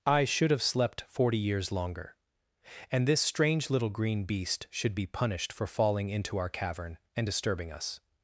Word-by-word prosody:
"I 145 Hz, 0 st, +6 dB
should 160 Hz, +4 st, +3 dB
have 145 Hz, -6 st, +3 dB
slept 125 Hz, -1 st, +2 dB
forty 120 Hz, -3 st, +2 dB
years 100 Hz, -3 st, -1 dB
longer. 90 Hz, -2 st, -5 dB, 0.7 s
And 130 Hz, -1 st, +2 dB
this 150 Hz, 0 st, +6 dB
strange 155 Hz, -1 st, +3 dB
little 125 Hz, -5 st, +1 dB
green 110 Hz, 0 st, -1 dB
beast 95 Hz, -2 st, -2 dB
should 115 Hz, -5 st, -1 dB
be 100 Hz, -2 st, -2 dB
punished 100 Hz, -2 st, -2 dB
for -, -, -4 dB
falling 105 Hz, -2 st, +1 dB
into 105 Hz, 0 st, -3 dB
our 90 Hz, -1 st, -2 dB
cavern 85 Hz, -2 st, -6 dB, 0.2 s
and 115 Hz, -1 st, -1 dB
disturbing 90 Hz, -3 st, -1 dB
us." 75 Hz, -, -6 dB
105 Hz, 175 wpm, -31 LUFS, 95-125 Hz, 0.7 s, I